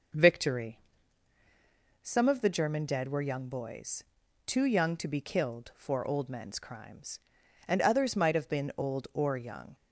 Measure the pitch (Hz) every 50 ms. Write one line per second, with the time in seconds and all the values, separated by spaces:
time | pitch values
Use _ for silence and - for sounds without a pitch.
0 | _ _ - 151 156 175 - - - 151 127 123 117 110 110 _ _ _ _ _
1 | _ _ _ _ _ _ _ _ _ _ _ _ _ _ _ _ _ _ _ _
2 | _ - - 240 240 269 285 262 - 202 170 - 156 151 151 151 156 135 143 131
3 | 131 135 143 143 143 139 131 131 131 127 135 127 117 110 - - - - - -
4 | - _ _ _ _ _ _ _ _ - - 254 269 277 226 185 165 165 170 165
5 | - 151 143 143 - - - 185 151 123 117 120 120 - - _ - - 139 127
6 | - - 143 143 135 123 127 117 104 101 104 - - - 123 110 107 107 110 -
7 | 143 - - - _ _ _ _ _ _ _ _ - - 175 196 - 208 226 269
8 | 269 247 - 208 170 160 156 160 139 - 151 143 139 143 - - 139 139 135 135
9 | - - _ - 147 143 135 127 117 120 104 - 62 - 127 _ _ _